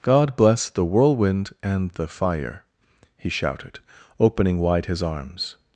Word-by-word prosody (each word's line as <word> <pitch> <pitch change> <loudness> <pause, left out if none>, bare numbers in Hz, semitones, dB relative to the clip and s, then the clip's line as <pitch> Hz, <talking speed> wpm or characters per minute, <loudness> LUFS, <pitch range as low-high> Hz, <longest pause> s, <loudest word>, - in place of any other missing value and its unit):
'God 140 +1 +4
bless 110 0 +4
the 95 - -2
whirlwind 100 - +2
and 95 -2 -3
the 85 -4 -6
fire!' 85 -3 -5 0.5
he - - -6
shouted, - - -5 0.4
opening 100 -5 +3
wide 85 0 0
his 90 -1 -3
arms. 80 -5 -6
95 Hz, 135 wpm, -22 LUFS, 85-110 Hz, 0.5 s, God